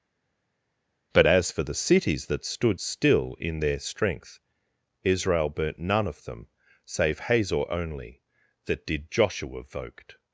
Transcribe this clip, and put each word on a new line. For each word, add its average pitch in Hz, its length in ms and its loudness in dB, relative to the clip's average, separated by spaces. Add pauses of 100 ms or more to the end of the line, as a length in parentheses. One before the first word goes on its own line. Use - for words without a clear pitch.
(1120)
"But 82 140 8
as 90 240 4
for 80 120 -2
the 71 100 -4
cities 135 540 0
that 71 180 -4
stood 107 340 -2
still 76 640 0
in 80 200 -4
their 71 200 0
strength, - 600 -6 (640)
Israel 90 460 2
burnt 78 300 -4
none 101 260 0
of - 200 -10
them, 57 220 -12 (380)
save 80 340 0
Hazor 98 520 0
only; 78 500 -6 (440)
that 82 200 -4
did 78 240 -4
Joshua 67 540 -2
voked. - 540 -14 (160)